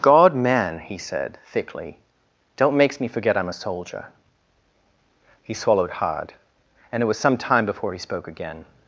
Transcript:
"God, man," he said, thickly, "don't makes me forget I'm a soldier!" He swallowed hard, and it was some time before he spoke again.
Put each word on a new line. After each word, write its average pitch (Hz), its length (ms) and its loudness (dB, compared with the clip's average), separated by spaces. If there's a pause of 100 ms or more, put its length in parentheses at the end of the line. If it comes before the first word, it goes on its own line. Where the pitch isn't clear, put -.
"God, 160 340 8
man," 123 440 0
he 92 180 -12
said, 67 400 -6 (140)
thickly, 82 480 -8 (580)
"don't 143 180 4
makes 143 240 2
me 127 80 -4
forget 104 300 0
I'm 92 120 -2
a 85 40 -8
soldier!" - 640 -10 (1300)
He 113 100 -10
swallowed 95 380 2
hard, 78 420 -6 (580)
and 120 120 -2
it 117 40 0
was 107 120 -2
some 135 180 4
time 117 280 2
before 101 260 -4
he 92 80 -10
spoke - 280 -8
again. 80 380 -12 (240)